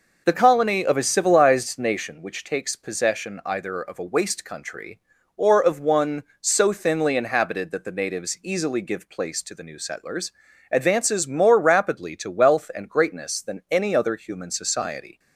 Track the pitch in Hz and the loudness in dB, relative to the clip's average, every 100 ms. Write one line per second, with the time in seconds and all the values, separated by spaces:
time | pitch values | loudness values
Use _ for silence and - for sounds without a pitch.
0 | _ _ - 170 247 240 220 196 - 135 | _ _ -2 6 6 6 2 0 0 0
1 | 135 - 185 170 139 131 123 - 120 101 | 0 0 4 6 6 4 0 -4 -2 -2
2 | - 76 92 - - 139 - - - 104 | -6 -12 -12 -12 -6 -6 -6 -10 -10 0
3 | 117 107 107 98 - 98 95 92 - 98 | 0 0 -10 -10 -6 -6 -4 -8 -8 -10
4 | 90 135 190 - - 82 - - 52 - | -2 -2 -2 -6 -10 -14 -14 -14 -16 -20
5 | _ _ _ - 202 208 175 147 143 151 | _ _ _ 0 4 6 4 0 0 2
6 | 147 147 - _ - - 202 202 165 160 | 2 -4 -10 _ -4 2 2 2 -2 0
7 | 156 131 117 123 101 90 87 92 - 92 | 0 0 0 -2 0 -2 -4 -6 -8 -6
8 | 95 90 87 - 180 190 156 123 98 98 | -4 -6 -8 -10 -6 -4 -2 -4 -4 -8
9 | - - 85 - - 85 82 76 - 73 | -8 -8 -6 -6 -12 -16 -18 -14 -12 -10
10 | - 143 - _ _ _ _ 135 131 214 | -10 -10 -10 _ _ _ _ 0 2 0
11 | 233 208 139 143 202 226 156 175 196 - | -2 -4 -4 2 6 6 6 4 2 -6
12 | 87 80 104 90 131 156 - - 101 147 | -8 -10 -10 4 6 6 -2 -12 -4 0
13 | 165 87 73 - - 95 _ 175 208 156 | 0 -2 -10 -8 -8 -12 _ -2 2 0
14 | 117 110 - 95 87 - 87 - 95 69 | 0 -4 -8 -12 -8 -8 -4 -4 -6 -10
15 | 67 - _ | -14 -20 _